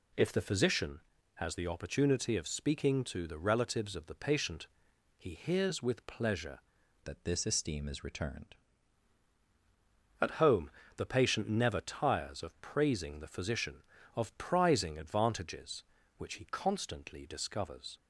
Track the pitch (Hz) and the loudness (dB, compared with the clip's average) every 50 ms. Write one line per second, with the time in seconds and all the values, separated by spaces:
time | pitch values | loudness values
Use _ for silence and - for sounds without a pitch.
0 | _ _ _ - 113 - - - - - 104 95 147 185 - - 92 76 69 71 | _ _ _ 2 2 2 2 -2 0 0 2 4 4 4 4 0 -2 -2 -6 -12
1 | _ _ _ _ _ _ _ - 87 87 - - 87 85 85 - - - - 135 | _ _ _ _ _ _ _ -6 -4 -4 -2 -2 -2 -2 -2 -4 -6 -2 2 4
2 | 143 143 135 120 - - 113 98 90 - - - _ 143 151 147 - 139 135 135 | 6 6 4 2 2 0 0 0 0 -4 -8 -2 _ 0 0 2 2 2 2 2
3 | 123 - - 92 85 78 80 78 85 104 110 117 120 - - 120 107 104 101 85 | 0 -2 -4 -4 -4 -4 -6 0 2 4 4 4 2 0 0 -2 -2 -2 -6 -8
4 | 80 - - _ - 139 151 143 - - 82 80 - _ _ _ _ _ _ _ | -10 -10 -14 _ 0 0 2 2 0 -4 -6 -10 -12 _ _ _ _ _ _ _
5 | _ _ _ _ - 95 80 - - 156 175 190 190 190 170 - - 123 120 - | _ _ _ _ -12 -12 -12 -8 -4 0 0 2 0 0 -2 -2 -2 -2 -2 -2
6 | _ - - - 117 110 101 78 - 73 67 - _ _ _ _ _ _ _ _ | _ -16 -6 0 2 2 2 0 -2 -8 -10 -12 _ _ _ _ _ _ _ _
7 | _ 73 71 _ _ 87 87 - - 110 - - - 82 78 73 73 73 71 - | _ -10 -10 _ _ -2 -2 0 0 0 0 0 -2 -2 -4 -4 -4 -4 -6 -6
8 | - - - - 82 73 69 - - _ - _ _ _ _ _ _ _ _ _ | -8 -10 -6 -4 -4 -4 -4 -8 -14 _ -20 _ _ _ _ _ _ _ _ _
9 | _ _ _ _ _ _ _ _ _ _ _ _ _ _ _ _ _ _ _ _ | _ _ _ _ _ _ _ _ _ _ _ _ _ _ _ _ _ _ _ _
10 | _ _ _ _ - - - - 160 151 120 90 76 73 - - - - - - | _ _ _ _ 0 0 4 6 6 8 8 6 2 -4 -12 -20 -20 -20 -6 -6
11 | 98 - - 131 127 113 - 110 104 110 107 110 120 120 101 87 - - - - | -6 2 4 4 4 4 2 0 0 2 2 4 4 4 2 0 -4 -4 -6 0
12 | 151 139 110 85 73 69 - - - 82 _ _ - - - 147 151 147 127 98 | 2 2 2 2 0 -6 -10 -10 -10 -12 _ _ -18 -4 0 2 2 2 2 0
13 | 82 73 73 76 - - - - 90 101 - - - 73 69 67 _ _ - - | -4 -8 -8 -10 -10 -10 -8 -6 -4 -2 -2 -2 -4 -6 -8 -14 _ _ -20 -20
14 | - - _ 120 113 - _ - - - 170 180 180 175 151 104 - 80 76 78 | -20 -8 _ -4 -4 -4 _ -12 -2 2 4 4 6 6 6 4 2 -4 -6 -8
15 | 80 - - 104 110 117 110 - 87 - - 69 69 - - - _ _ _ _ | -8 -2 2 4 4 4 2 0 -6 -8 -10 -12 -12 -12 -14 -14 _ _ _ _
16 | _ _ _ _ - - - - 87 - - - - 190 202 185 - - - 71 | _ _ _ _ -10 -10 -8 -12 -8 -8 -8 -2 0 0 0 0 -4 -8 -8 -10
17 | 71 - - 71 69 - 78 - - - - 107 98 - 69 58 - - - _ | -10 -12 -14 -14 -12 -10 -8 -8 -6 -4 -2 -4 -4 -4 -6 -14 -14 -16 -16 _
18 | _ | _